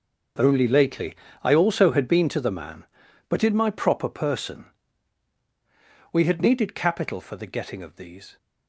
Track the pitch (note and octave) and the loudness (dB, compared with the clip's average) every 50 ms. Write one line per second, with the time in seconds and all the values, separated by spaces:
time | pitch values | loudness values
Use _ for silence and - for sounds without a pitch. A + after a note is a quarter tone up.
0 | _ _ _ _ _ _ _ - B2 C#3 C#3 C3 B2+ A2+ B2 C#3+ C#3+ C3+ - - | _ _ _ _ _ _ _ 2 2 4 4 4 2 4 4 4 4 2 0 -8
1 | F2+ D#2+ - _ - - - - - - C#3+ D#3 F3+ G#3+ G3 - G3+ E3 - D3+ | -8 -10 -10 _ -20 -20 -20 -6 0 2 4 4 4 2 4 4 2 4 4 0
2 | B2+ A#2+ E3+ F3 F3 D3 - D#3 A#2+ A2+ G2 E2+ D2 D#2+ D#2 D#2 - _ _ _ | 0 2 2 2 2 0 -2 -2 -4 -2 -4 -4 -8 -12 -14 -16 -20 _ _ _
3 | _ _ _ _ _ _ - - A3 A3 G#3 A3 A3+ A3 G3+ - - F3+ C#3 - | _ _ _ _ _ _ -2 0 2 2 2 2 0 -2 -2 0 0 0 0 0
4 | - A#2+ - - D3+ D3 C3+ - - - - - - _ _ _ _ _ _ _ | -2 -8 -6 -4 -4 -4 -4 -4 -6 -12 -12 -14 -18 _ _ _ _ _ _ _
5 | _ _ _ _ _ _ _ _ _ _ _ _ _ _ _ _ _ _ _ _ | _ _ _ _ _ _ _ _ _ _ _ _ _ _ _ _ _ _ _ _
6 | - _ - E3 E3 D3 - E3 - A#3 B3+ B3+ A3 F#3 _ - - F3 - - | -20 _ 0 0 2 2 0 2 2 2 2 2 0 -4 _ -2 -2 -2 -2 -2
7 | - - - F#2 - - G#2+ F#2+ G#2+ F2+ - A#2 G#2 - - G2 F2+ D#2 _ - | -6 -6 -6 -10 -10 -12 -10 -10 -10 -8 -6 -8 -8 -6 -10 -10 -12 -14 _ -16
8 | F#2 F2 F2 G2 - - - _ _ _ _ _ _ | -16 -16 -16 -18 -20 -20 -20 _ _ _ _ _ _